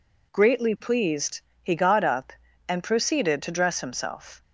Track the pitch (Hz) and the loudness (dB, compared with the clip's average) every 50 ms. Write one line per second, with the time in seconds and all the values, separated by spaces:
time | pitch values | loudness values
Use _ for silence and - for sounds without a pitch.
0 | _ _ _ _ _ _ - 196 208 233 269 240 233 226 208 - - - 240 247 | _ _ _ _ _ _ 2 4 6 6 6 4 0 -2 -2 -2 -2 -2 0 0
1 | 220 165 151 147 143 - - - _ _ _ _ _ - 175 151 185 180 208 214 | 2 0 0 -2 -4 -6 -8 -12 _ _ _ _ _ -4 0 2 4 4 4 4
2 | 180 151 123 127 - - - - _ _ _ _ _ - 180 180 - - 220 233 | 4 2 0 0 -4 -10 -20 -20 _ _ _ _ _ -6 -4 -4 -2 -2 -2 0
3 | - - 320 294 226 165 147 139 - - 170 175 180 180 165 - - 127 120 - | 0 0 -2 0 0 0 0 0 -4 -6 -2 0 0 0 0 -4 -8 -8 -8 -6
4 | - 80 64 - - - - - _ _ | -6 -6 -8 -10 -14 -20 -20 -20 _ _